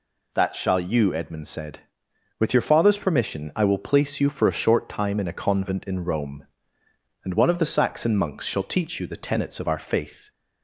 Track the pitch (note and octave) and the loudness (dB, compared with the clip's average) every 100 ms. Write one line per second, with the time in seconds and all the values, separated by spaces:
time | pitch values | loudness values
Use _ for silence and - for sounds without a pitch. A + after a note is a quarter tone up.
0 | _ _ _ - F2+ - G#2+ F#2 F2+ A#2 | _ _ _ -2 -2 0 0 0 2 2
1 | G2+ D2+ E2 D#2+ D#2+ - D2+ - _ _ | 2 0 -6 -8 -6 -6 -6 -12 _ _
2 | _ _ _ _ A2+ B2 - D3+ F#3+ G3+ | _ _ _ _ 2 2 4 4 6 2
3 | F#3 D#3 G#2+ D2 D2+ F2+ G#2 G2 - C#3+ | 0 0 -2 -6 -8 0 2 2 2 2
4 | C#3+ - C#3+ - G2+ - - A2+ - - | 2 0 -2 2 0 2 2 2 0 -4
5 | G#2 G2+ F2+ - - G2 F#2+ F#2+ - F#2 | -2 0 -2 -2 0 0 0 -4 -4 -4
6 | E2+ D#2 C#2+ C#2+ - _ _ _ _ _ | -2 -2 -4 -10 -16 _ _ _ _ _
7 | _ _ F#2+ F2+ C3+ F3 D#3 - C3 - | _ _ -4 2 2 2 2 2 2 0
8 | A#2+ G#2 D#2+ C#2+ - G2+ - F#3 E3 - | 0 0 0 -4 -4 -4 -2 -4 -4 -8
9 | F2+ E2+ - B2+ E2 - D#2 D#2 - G2 | -8 -8 -4 -2 -2 -4 -2 -4 -2 -4
10 | D2+ - - _ _ _ | -4 -16 -20 _ _ _